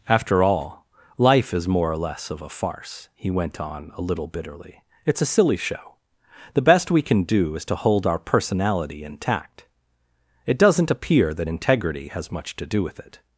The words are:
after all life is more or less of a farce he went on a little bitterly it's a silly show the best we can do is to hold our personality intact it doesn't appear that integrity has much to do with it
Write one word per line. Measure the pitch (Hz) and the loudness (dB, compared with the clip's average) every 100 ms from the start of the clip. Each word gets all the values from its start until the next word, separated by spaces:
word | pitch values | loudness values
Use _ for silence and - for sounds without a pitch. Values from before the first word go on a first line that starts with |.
| - | 2
after | 113 - 92 | 0 4 4
all | 92 90 69 - _ _ _ - | 4 2 -4 -14 _ _ _ 2
life | 127 135 123 | 4 4 2
is | 90 90 | -4 0
more | 90 82 | 0 0
or | 80 | -2
less | 80 73 - | -6 -8 -12
of | 78 | -12
a | 76 | -12
farce | - 90 - - - - | -8 -8 -8 -16 -18 -20
he | _ 95 | _ -4
went | 92 82 - | -2 -4 -8
on | 76 76 76 | -10 -10 -14
a | - | -8
little | 90 85 82 | -6 -4 -6
bitterly | 85 73 73 - - _ _ | -10 -12 -16 -20 -20 _ _
it's | - - | -4 -2
a | |
silly | 147 - 175 107 | 0 2 2 2
show | - - - _ _ _ _ - - | -4 -8 -12 _ _ _ _ -20 -4
the | - | 2
best | 131 180 - | 6 4 4
we | 165 | 0
can | - 110 | 4 0
do | 85 107 82 | 4 2 2
is | 80 | -4
to | - | -6
hold | 87 113 104 95 | 0 2 2 2
our | 85 | -2
personality | - 117 - 92 101 95 76 76 | 0 0 2 -2 0 -2 -4 -8
intact | 76 73 - 98 - - _ _ _ _ _ _ _ _ | -14 -8 -4 -4 -6 -20 _ _ _ _ _ _ _ _
it | - 127 | -4 4
doesn't | 202 175 165 | 6 6 0
appear | 160 - 156 80 | -2 2 4 4
that | 78 80 | 0 -4
integrity | 82 - 131 85 71 69 | -2 0 0 0 -6 -8
has | 90 - | -10 -8
much | 80 - - | -10 -10 -12
to | |
do | 73 107 | -4 -2
with | 85 - | -2 -8
it | - - _ | -20 -20 _